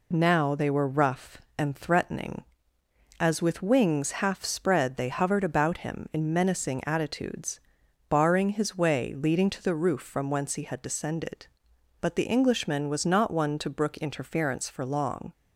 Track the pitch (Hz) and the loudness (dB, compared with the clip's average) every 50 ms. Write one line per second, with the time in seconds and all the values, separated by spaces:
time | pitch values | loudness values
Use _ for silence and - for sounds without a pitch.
0 | _ _ 175 160 165 175 175 165 147 143 143 143 147 143 139 143 143 135 131 151 | _ _ 0 2 4 4 4 4 2 0 0 0 0 0 2 0 0 0 2 2
1 | 147 135 131 - - - - - - _ _ - 151 143 135 - - - 170 180 | 2 2 0 -4 -12 -20 -20 -20 -20 _ _ -4 -4 -4 -4 -6 0 2 2 2
2 | - - - - - - - - - _ _ _ _ _ _ _ _ _ _ _ | 2 0 -6 -8 -6 -8 -10 -12 -14 _ _ _ _ _ _ _ _ _ _ _
3 | _ _ - - 170 165 156 - 170 170 165 - 196 190 247 277 226 170 151 143 | _ _ -4 0 0 0 2 2 0 -2 -2 -2 0 2 4 4 6 4 2 0
4 | 143 - - - - 196 185 - - - - - - 190 190 165 131 127 135 - | -2 -4 -4 -2 -2 -2 -2 -4 -6 -8 -8 -2 0 2 2 4 2 0 -2 -4
5 | 127 123 127 - 180 180 202 202 190 170 147 151 147 160 180 - - - - - | -4 -4 0 -2 0 2 2 0 0 0 2 2 2 2 0 -4 -8 -8 -8 -8
6 | - - - 156 156 156 160 175 185 190 180 - - 147 131 131 - - 156 160 | -10 -6 -4 -2 0 0 2 2 2 2 0 0 -2 -4 -4 -4 -4 -2 -2 -2
7 | 156 143 - - - - - - 165 - - - _ _ _ _ _ _ _ _ | -2 -4 -6 -8 -8 -8 -8 -8 -10 -10 -10 -12 _ _ _ _ _ _ _ _
8 | _ _ 151 147 156 165 180 185 196 202 208 208 208 - - 185 170 165 151 127 | _ _ 4 4 6 6 4 4 2 2 0 0 -2 -4 0 0 2 2 2 2
9 | 117 - - 139 143 156 160 175 190 196 - - - 202 175 151 170 185 143 117 | 0 -4 -6 -2 0 2 4 4 4 2 2 0 -2 -2 0 2 2 2 0 0
10 | - - - 139 139 139 143 143 143 139 - - 147 - 135 - - 131 - - | -6 -6 -4 -4 -2 0 -2 -2 -2 -2 -6 -8 -6 -8 -8 -8 -6 -8 -6 -4
11 | - 151 165 165 151 - - _ - _ _ _ _ _ _ _ _ _ _ _ | -4 -4 -2 -2 -4 -6 -8 _ -18 _ _ _ _ _ _ _ _ _ _ _
12 | - 170 - - - - - 254 269 254 233 - - - 147 143 147 143 147 151 | -4 -2 0 0 0 2 2 4 4 4 2 2 0 -2 -2 0 0 -2 -2 0
13 | - 170 180 202 226 - - 165 151 147 147 151 - 151 139 - 151 139 - - | 2 2 4 4 2 2 0 0 0 0 -2 -4 -4 -6 -2 -2 -2 -2 -2 -6
14 | 156 147 - - 127 - - 165 160 139 127 123 - - - - 131 127 143 147 | -8 -6 -6 -8 -12 -4 -2 -2 0 0 -2 -4 -8 -10 -8 -8 -6 -2 -2 -2
15 | 143 123 - - - - - _ _ _ _ | -2 -2 -4 -6 -10 -14 -16 _ _ _ _